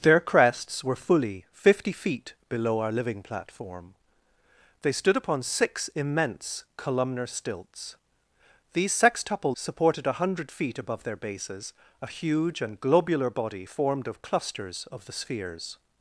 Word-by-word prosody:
Their 160 +1 +10
crests 125 -8 +4
were 130 -1 0
fully 120 - +1
fifty 200 0 +5
feet 145 -7 -5 0.2
below 115 -2 0
our 110 0 -1
living 115 -3 -3
platform. 90 -1 -11 0.9
They 145 - +2
stood 190 +8 +4
upon 155 - -1
six 230 - 0
immense, 145 - -2
columnar 130 -2 -2
stilts. - - -8 0.8
These 180 +3 +2
sextuple 210 - +4
supported 165 +5 +1
a 135 - +2
hundred 180 -4 -2
feet - - -4
above - - -6
their - - -6
bases 100 -1 -8 0.3
a - - -8
huge 160 +1 -1
and 105 -4 -6
globular 160 -2 +4
body 100 -4 -5
formed 140 +4 -1
of - - -8
clusters 90 -4 -4
of - - -13
the - - -14
spheres. 85 -2 -7
130 Hz, 140 wpm, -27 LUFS, 110-165 Hz, 0.9 s, Their